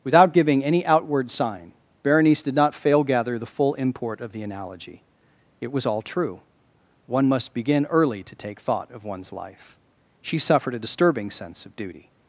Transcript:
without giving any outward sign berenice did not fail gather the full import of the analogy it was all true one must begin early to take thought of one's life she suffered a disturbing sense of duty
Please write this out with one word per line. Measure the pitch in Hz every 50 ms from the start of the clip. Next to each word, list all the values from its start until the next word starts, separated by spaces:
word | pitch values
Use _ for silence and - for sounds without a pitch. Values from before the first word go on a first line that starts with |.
| _
without | 135 135 165 185 180 147
giving | 175 156 151 143 135 135
any | 147 165 175 -
outward | 170 156 160 - 156 147 139 127 120
sign | - - 135 113 101 90 85 85 _ _ _ _ _ _ -
berenice | 139 147 160 156 156 151 -
did | - 143 131
not | 147 147 151 -
fail | - - 147 143 147 147
gather | 135 131 123 113 120 120
the | 113 117
full | - _ - 143 139 143
import | 139 131 131 123 - 123 113 110 104
of | 123 110
the | 101 110
analogy | 107 104 98 98 98 90 92 87 - 90 - - _ _ _ _ _ _ _ _ _ _ _ _
it | - -
was | 139 135 -
all | 123 107 107
true | 107 - - 180 170 113 90 85 _ _ _ _ _ _ _ _ _ _ _ _ _
one | - 120 131 139
must | 131 135 123 - - _
begin | 123 110 135 147 143 143
early | - 165 160 160 139 110 98 92
to | - -
take | - - 104 104 -
thought | _ - 117 98 90 _
of | 120 113 107
one's | 107 98 92 92 -
life | 98 92 90 95 98 _ - - _ _ _ _ _ _ _ _ _ _
she | _ - -
suffered | 156 - - 165 139 - 135 123
a | 117
disturbing | 107 - - - 175 175 147 117 104 101
sense | - - 101 82 85 - -
of | 98 _
duty | - 104 92 80 73 _ _ _ _ _